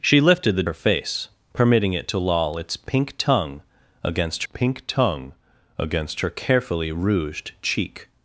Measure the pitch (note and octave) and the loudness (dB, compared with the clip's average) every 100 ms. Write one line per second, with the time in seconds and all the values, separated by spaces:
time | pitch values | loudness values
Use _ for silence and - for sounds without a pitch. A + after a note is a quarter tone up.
0 | - D3 D3+ F3 A2+ F#2 E2+ E2 A2 E2 | 6 6 6 4 2 0 -2 -2 0 0
1 | - - - _ _ - A#2+ A#2 G2+ F2+ | -2 -8 -10 _ _ 0 4 4 2 -2
2 | - G2 F2+ E2+ D#2 E2 E2 - - C3+ | -4 -2 0 2 0 -2 -8 -10 -4 -2
3 | C#3 - - B2 D2+ C#2+ _ _ _ _ | -2 -4 0 2 0 -8 _ _ _ _
4 | - E2+ E2 - - - B2 C3 - - | -4 -2 -2 -4 -10 -2 -2 -2 -4 0
5 | A#2 D2 C2 - _ _ _ - D#2+ E2 | 0 0 -10 -18 _ _ _ -6 -2 -2
6 | D#2 - F2+ - - B2+ B2 E2+ D#2+ D#2+ | -4 -4 -6 -4 2 2 2 -4 -2 -2
7 | G2 G2 D2+ D2+ - - - - F2+ - | 0 2 0 -6 -14 -10 -4 -4 -4 -8
8 | - _ | -20 _